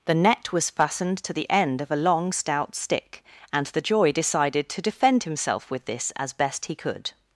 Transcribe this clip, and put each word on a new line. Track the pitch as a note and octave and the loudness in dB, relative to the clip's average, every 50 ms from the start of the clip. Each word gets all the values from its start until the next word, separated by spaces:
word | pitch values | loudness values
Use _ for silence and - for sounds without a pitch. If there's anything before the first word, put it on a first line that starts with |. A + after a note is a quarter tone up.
| _ | _
The | - E3 | 2 2
net | E3 F3 G#3+ A#3+ - - - | 6 6 4 4 2 -2 -2
was | - E3+ D#3+ - | -2 -2 -2 -2
fastened | _ - D3+ D3 - - F#3 F3+ F#3+ F#3 - | _ 0 0 0 0 -4 -2 -2 -2 -4 -6
to | - D#3 | -8 -6
the | D#3 - - | -6 -2 0
end | - G3 F#3 C#3 C3 C3 | 2 2 2 2 0 -2
of | D3 - | -2 -2
a | D3+ C#3+ | -2 2
long | D#3 F3+ F3 D#3+ F3 F#3 | 2 2 2 2 0 -2
stout | F3+ - - - D3 D3 C#3+ - - | -4 -4 -2 -2 -2 -2 -2 -4 -6
stick, | - - - E3 - _ _ - - _ - - - - _ | -12 -4 -2 -2 -2 _ _ -20 -20 _ -20 -20 -20 -12 _
and | - D3 C#3+ | -2 -2 -2
the | - - D#3+ | 0 -2 -4
joy | D3 - G#3+ A3 F#3+ D3+ | 0 2 2 4 4 4
decided | C#3+ E3 D#3+ - - D#3+ D3 C#3+ C3+ D3 D3 - | 4 2 -2 0 2 2 2 2 2 -2 -2 -2
to | - - | -8 -4
defend | E3 G#3+ - - - C4 C4 A#3+ | -4 -4 0 2 4 4 4 4
himself | - E3 D#3 C#3+ - C#3+ G2+ G2 - - | 0 -2 -6 -4 -2 -2 -2 -2 -4 -6
with | C3 B2+ _ | -8 -6 _
this | - B2+ A#2+ - - - | -6 -6 -6 -6 -8 -6
as | - C3+ C3 - | -6 -8 -8 0
best | - C#3+ C3+ - - - | 0 0 0 0 -6 -8
he | - D#3+ | -8 -8
could. | - - D3 G#2 G2 - - _ _ _ _ _ | -6 -4 -6 -6 -6 -10 -14 _ _ _ _ _